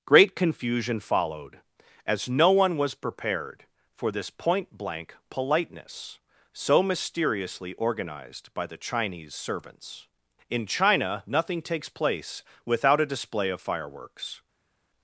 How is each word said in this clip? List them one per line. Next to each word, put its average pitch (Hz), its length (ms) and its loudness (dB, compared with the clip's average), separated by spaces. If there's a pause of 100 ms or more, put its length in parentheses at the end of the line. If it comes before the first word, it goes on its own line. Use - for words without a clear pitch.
Great 185 300 10
confusion 120 640 0
followed, 80 640 -2 (440)
as 107 240 -2
no 151 220 6
one 190 240 4
was 143 200 -2
prepared 92 680 -6 (280)
for 113 180 -2
this 101 200 -6
point 175 460 -2
blank 85 380 -8 (140)
politeness, - 920 -4 (320)
so 151 300 4
mysteriously 113 920 -2
organized 82 800 -6
by 87 120 -4
the 80 120 -14
Chinese 92 560 -6
servants. - 760 -10 (420)
In 117 160 -4
China 123 600 0
nothing 165 360 -2
takes 160 260 -6
place 113 540 -4 (220)
without 135 360 4
a 156 60 2
display 113 440 -4
of 90 120 -4
fireworks. 73 840 -8 (640)